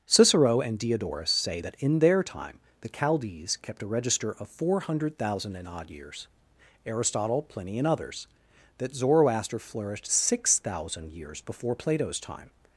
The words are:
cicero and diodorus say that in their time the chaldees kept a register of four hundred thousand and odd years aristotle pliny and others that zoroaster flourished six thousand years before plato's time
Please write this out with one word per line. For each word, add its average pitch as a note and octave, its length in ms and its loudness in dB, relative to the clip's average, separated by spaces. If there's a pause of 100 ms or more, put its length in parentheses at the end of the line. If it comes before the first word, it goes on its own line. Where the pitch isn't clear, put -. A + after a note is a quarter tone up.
cicero C#3 560 6
and A2 160 -4
diodorus G2+ 540 -2
say E2+ 300 -2
that F2+ 200 -8
in D3 200 2
their F3+ 240 6
time C#2+ 360 -10 (220)
the - 80 -10
chaldees A2+ 680 -2
kept - 260 -12
a G#2+ 40 -8
register A2+ 460 0
of - 160 -12
four F3+ 320 -2
hundred D3+ 360 -4
thousand G#2 380 -4
and F2+ 120 -12
odd E2+ 240 -10
years D2 360 -16 (580)
aristotle A#2 580 0
pliny G2 340 -8
and C#3 100 0
others C3+ 400 -2 (500)
that C3 180 -6
zoroaster B2+ 640 4
flourished G#2 480 -8
six - 520 2
thousand E2 520 -6
years D#2 300 -12
before - 360 -4
plato's D3+ 440 -2
time - 320 -12 (240)